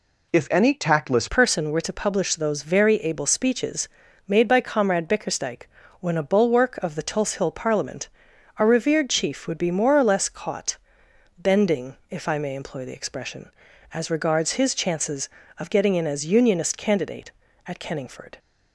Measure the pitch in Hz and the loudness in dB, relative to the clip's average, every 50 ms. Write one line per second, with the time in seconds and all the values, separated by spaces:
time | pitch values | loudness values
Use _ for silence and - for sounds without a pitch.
0 | _ _ _ _ _ _ - 170 139 - - 180 220 269 285 _ - 160 151 151 | _ _ _ _ _ _ 0 0 2 4 2 4 4 4 2 _ 2 2 2 2
1 | - - 127 117 - - - - 247 - - 175 151 151 147 165 - - - - | 4 2 0 0 0 0 2 2 2 2 2 -2 -2 -2 -2 -2 -4 -4 -10 -4
2 | - 208 190 202 175 - - 165 156 151 147 143 143 156 180 196 208 220 220 - | -4 -2 -2 -2 -2 -2 -4 -4 -2 -2 -2 -4 -4 0 2 4 4 4 2 2
3 | - 160 160 147 143 - - - - 262 254 - - - - - - - _ _ | 0 -4 -4 -2 -2 -2 -2 0 0 -2 -2 -2 -4 -6 -4 -8 -8 -8 _ _
4 | _ _ _ _ _ - 196 220 240 208 254 254 247 - - 220 202 196 190 170 | _ _ _ _ _ 0 2 2 4 4 4 2 2 0 -2 0 2 2 0 -2
5 | 165 156 214 214 - - - - - 127 120 _ - _ _ - - - - _ | 0 -2 -2 -2 -2 -6 -6 -4 -6 -8 -10 _ -20 _ _ -20 -20 -20 -20 _
6 | - 175 165 165 151 - 190 202 240 240 233 240 254 254 - - - 170 151 156 | -6 -4 -2 -2 -2 2 4 4 4 4 4 2 2 2 -2 -6 -6 -4 -4 -6
7 | - - - 214 208 - - - 190 160 - - - 226 220 196 143 127 - 143 | -8 -4 -2 -2 -2 -2 -2 -2 -2 -2 -2 -2 -2 0 0 0 -2 -4 -8 -14
8 | - - _ _ _ _ _ _ _ _ _ - 214 220 240 233 220 294 302 311 | -14 -16 _ _ _ _ _ _ _ _ _ 0 4 4 4 4 4 2 2 2
9 | 294 240 - - - 151 139 - - - 165 156 175 175 175 190 220 262 294 294 | 0 0 -2 -2 -2 -4 -6 -8 -8 -8 -4 -2 -2 0 0 2 2 4 4 4
10 | 262 214 190 190 - - _ - - - - - - - - _ _ _ _ _ | 4 4 2 2 0 -6 _ -8 -8 -8 -8 -6 -8 -8 -10 _ _ _ _ _
11 | _ _ _ - _ _ _ - 175 190 190 208 208 175 156 127 123 131 131 _ | _ _ _ -20 _ _ _ -4 0 2 4 4 4 4 2 -2 -2 -12 -14 _
12 | _ _ - 160 - 170 156 147 151 139 135 135 135 - - 139 127 127 131 131 | _ _ -12 -6 -4 -2 -2 -2 -2 -4 -6 -8 -10 -10 -10 -10 -10 -10 -12 -10
13 | - - - 135 123 - - 131 - - _ _ - - - _ - - - 160 | -12 -10 -10 -10 -10 -10 -12 -14 -18 -18 _ _ -20 -20 -20 _ -20 -10 -8 -8
14 | 165 - 165 151 - 165 156 160 160 - - - 269 262 - - - 190 165 151 | -4 -4 -4 -2 0 2 2 2 0 0 0 0 0 0 0 -2 -2 -2 -2 -2
15 | - - 151 135 - - - - - - - - 156 - - 202 196 208 190 175 | -4 -6 -4 -6 -8 -10 -12 -20 -20 -20 -12 -12 -8 0 2 2 4 4 2 2
16 | 165 151 143 147 151 156 190 233 247 233 190 160 160 - - - - - 208 180 | 0 -2 -4 -4 -2 2 4 6 6 6 2 2 -2 -4 -6 -4 0 0 0 0
17 | 156 - 120 123 - - _ _ _ _ _ _ _ - 175 - - - 170 151 | 0 -4 -8 -14 -16 -20 _ _ _ _ _ _ _ -14 -12 -12 -8 -8 -8 -8
18 | 127 - - - - - - - _ _ _ _ _ _ | -8 -10 -16 -20 -20 -20 -20 -20 _ _ _ _ _ _